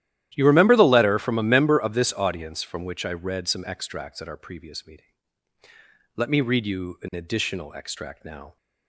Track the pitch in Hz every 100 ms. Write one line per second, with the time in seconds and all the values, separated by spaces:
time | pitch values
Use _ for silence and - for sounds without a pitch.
0 | _ _ _ - 139 147 208 240 160 123
1 | 104 104 - 113 110 127 151 151 110 110
2 | 123 - 95 85 80 80 - 87 90 87
3 | 98 87 92 92 90 92 90 90 - 82
4 | 71 - 82 71 - 76 78 73 - 78
5 | _ _ _ _ _ _ _ - _ _
6 | _ - 120 147 120 123 104 95 90 90
7 | 95 90 82 110 - 92 76 78 - -
8 | 71 71 80 76 73 _ _ _